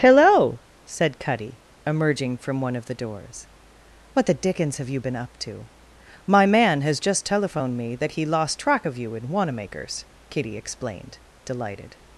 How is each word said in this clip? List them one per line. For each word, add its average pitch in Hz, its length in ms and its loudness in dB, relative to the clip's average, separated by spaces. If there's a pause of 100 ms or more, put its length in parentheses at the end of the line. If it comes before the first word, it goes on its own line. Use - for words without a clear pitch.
"Hello!" 262 580 8 (240)
said - 360 -2
Cutty, 120 400 -6 (260)
emerging 147 540 0
from 135 200 -4
one 127 160 -2
of 117 120 -8
the 127 80 -6
doors. 110 520 -12 (640)
"What 262 120 2
the 180 80 2
dickens 165 440 0
have 127 120 -8
you 135 100 -4
been 127 160 -4
up 120 220 -8
to? 107 300 -12 (580)
My 196 220 6
man 202 340 4
has 147 180 0
just 196 240 -2
telephoned 156 540 -2
me 120 200 -6
that 151 160 -4
he 156 120 -2
lost 156 320 0
track 277 300 0
of 135 120 -4
you 117 160 -6
in 113 140 -8
Wanamaker's." 131 760 -6 (240)
Kitty 117 260 -4
explained, - 640 -10 (240)
delighted. 117 540 -10 (200)